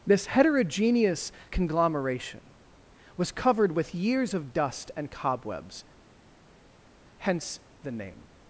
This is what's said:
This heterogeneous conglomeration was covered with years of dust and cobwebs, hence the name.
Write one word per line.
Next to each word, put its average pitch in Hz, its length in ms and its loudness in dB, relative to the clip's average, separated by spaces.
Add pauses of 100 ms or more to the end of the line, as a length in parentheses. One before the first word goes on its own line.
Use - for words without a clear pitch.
This 196 220 4
heterogeneous 233 1040 2 (200)
conglomeration 151 880 0 (760)
was 175 140 -2
covered 214 440 2
with 160 200 -2
years 226 380 0
of 147 200 -6
dust 143 420 -4
and 147 160 -8
cobwebs, 107 720 -6 (1400)
hence - 420 -4 (220)
the 139 100 -8
name. 107 360 -12 (220)